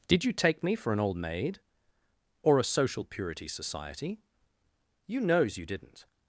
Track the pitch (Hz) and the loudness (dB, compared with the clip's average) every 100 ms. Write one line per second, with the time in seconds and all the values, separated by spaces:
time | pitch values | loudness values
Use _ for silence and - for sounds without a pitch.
0 | - 175 254 214 170 160 170 - 117 104 | 4 2 2 2 0 2 -2 -2 0 2
1 | 104 87 82 85 143 196 _ _ _ _ | 0 0 -4 -2 -4 -6 _ _ _ _
2 | _ _ _ _ 160 139 117 - 131 - | _ _ _ _ 4 4 4 0 0 -2
3 | 95 - 90 80 87 - 78 80 73 71 | -8 -6 -6 -6 -10 -10 -8 -8 -8 -8
4 | 156 214 _ _ _ _ _ _ _ _ | -8 -10 _ _ _ _ _ _ _ _
5 | - 247 202 170 120 90 82 95 - - | -8 -2 2 4 4 -2 -8 -8 -10 -20
6 | - _ | -20 _